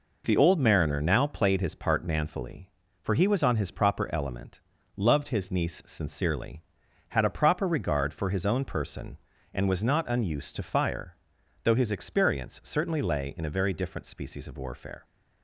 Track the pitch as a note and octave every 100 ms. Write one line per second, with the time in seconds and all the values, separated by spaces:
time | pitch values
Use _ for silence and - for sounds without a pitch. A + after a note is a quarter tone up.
0 | _ _ - A2 D#3 F#3 B2 G2 D#2+ C#2+
1 | D#2 G#2+ D3 - G2+ F#2+ F2 - - D#2+
2 | E2+ D#2 D2+ - A#1+ G#1+ F#2 _ _ _
3 | - A2 G3 G3+ C3 A#2 G2 - G2+ -
4 | - D#2+ C#2 A#1+ - - _ _ _ -
5 | G#2 D3 C#3+ A2+ - F#2 E2+ - - -
6 | D2+ - F2 C#2 G#1 - _ _ _ _
7 | _ A2+ G#2 - D3+ F3+ F#3 D#3+ F2 D2
8 | C#2+ - G2 F#2+ G2+ B2 C3+ D#2 C#2 -
9 | A1 - _ _ _ - G2 F#2 A2+ D3+
10 | D#3 A#2+ G2 D2 - - - C#3 C3 A#1
11 | G1+ _ _ _ _ _ - A#2 A2+ G#2
12 | - G3 F3+ D2 A#1+ - - D3+ E3 D#3+
13 | G2+ D2+ C#2 - D#2+ F2 G2 F2 F2+ E2+
14 | - - C#2+ D2 C#2+ C2+ C2 B1+ - G1+
15 | _ _ _ _